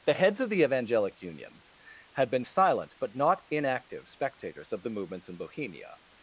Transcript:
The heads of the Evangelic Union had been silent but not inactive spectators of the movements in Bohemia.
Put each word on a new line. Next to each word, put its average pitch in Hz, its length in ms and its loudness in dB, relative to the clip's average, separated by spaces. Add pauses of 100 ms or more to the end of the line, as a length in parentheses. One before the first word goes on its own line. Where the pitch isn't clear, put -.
The 151 80 4
heads 202 280 4
of 247 80 0
the 190 140 4
Evangelic 120 580 2
Union 76 400 -14 (520)
had 131 180 2
been 127 120 0
silent 127 600 2
but 117 160 -6
not 160 340 2
inactive 131 580 -4
spectators 82 640 -8
of 98 120 -6
the 120 80 -4
movements 95 380 -8
in 90 80 -12
Bohemia. 87 600 -12 (260)